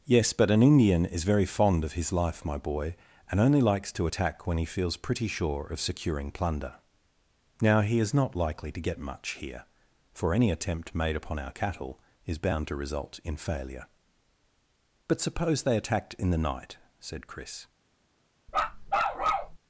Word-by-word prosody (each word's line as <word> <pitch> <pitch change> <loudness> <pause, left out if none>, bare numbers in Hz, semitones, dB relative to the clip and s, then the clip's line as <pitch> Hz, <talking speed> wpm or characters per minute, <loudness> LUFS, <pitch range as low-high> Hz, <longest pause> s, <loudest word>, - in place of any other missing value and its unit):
"Yes, 120 -2 +6
but 105 - +4
an 110 +2 +7
Indian 110 - +8
is 85 -3 -3
very 100 0 +4
fond 95 -3 +3
of 80 -1 -5
his 85 +1 -3
life, 85 -2 -1
my 75 -4 -4
boy, 75 +3 -5 0.3
and 90 - 0
only 140 +5 +6
likes 100 -4 +2
to 85 - -1
attack 80 - -2
when 85 - 0
he 80 - -1
feels 90 0 -2
pretty 120 +5 -3
sure 75 -7 -3
of - - -7
securing 70 -1 -3
plunder. 80 -6 -4 0.8
Now 110 -1 +6
he 115 +3 +1
is 110 -2 0
not 135 -7 +2
likely 85 -3 -3
to - - -9
get - - -4
much - - -7
here, - - -11 0.5
for - - -1
any 120 -1 +4
attempt 85 0 -5
made 80 -1 -1
upon - - -7
our - - -8
cattle 65 0 -6 0.3
is 80 - -5
bound 75 -1 -2
to - - -5
result 70 0 -7
in 85 -3 -5
failure." 65 -3 -7 1.2
"But - - +2
suppose 160 -5 0
they 115 - +3
attacked 105 - -2
in 90 - -2
the 85 - +2
night?" 70 -5 -4 0.2
said - - -11
Chris. - - -11
85 Hz, 170 wpm, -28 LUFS, 75-105 Hz, 1.2 s, Indian